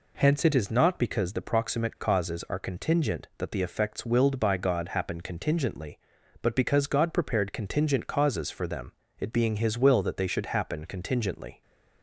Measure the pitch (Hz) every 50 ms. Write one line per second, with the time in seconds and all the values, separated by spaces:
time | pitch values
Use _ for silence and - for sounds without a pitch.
0 | _ _ _ - - 143 143 - - 160 143 127 101 - 110 117 139 180 - -
1 | 123 - - 117 95 87 104 - - - - 113 110 - - 117 113 113 - _
2 | - - 101 92 85 87 85 82 - - 98 95 - - 90 85 - - 165 170
3 | 151 113 90 - - _ _ _ - - - 98 90 87 - - 107 107 - -
4 | - 117 117 123 135 139 135 127 110 101 95 92 87 92 87 87 85 87 - 95
5 | - - 85 85 - - 90 85 - 147 160 170 143 110 - - 80 73 71 _
6 | _ _ _ _ _ _ _ - - 117 113 - 123 - 143 143 139 - - 139
7 | 160 170 - - 151 - - 107 101 95 - - 104 - - 147 156 151 143 117
8 | - - - 139 147 147 117 90 76 - - - 92 85 85 67 60 60 _ _
9 | _ _ _ - - 113 - 117 117 113 110 104 117 113 104 117 127 139 131 104
10 | 92 98 80 - 95 92 - 104 101 - - 110 101 - 80 78 80 - - 92
11 | 90 - 131 123 110 98 60 52 - 62 - _ _ _ _ _ _ _ _ _